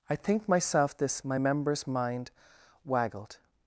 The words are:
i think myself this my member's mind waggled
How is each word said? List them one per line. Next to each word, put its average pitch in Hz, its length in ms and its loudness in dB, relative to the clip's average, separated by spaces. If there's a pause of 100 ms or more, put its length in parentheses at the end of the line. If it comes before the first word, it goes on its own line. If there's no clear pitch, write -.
i 147 60 0
think 214 320 0
myself 170 500 2
this - 280 -2
my 131 140 -2
member's 139 520 0
mind 123 440 -4 (540)
waggled 117 520 -4 (280)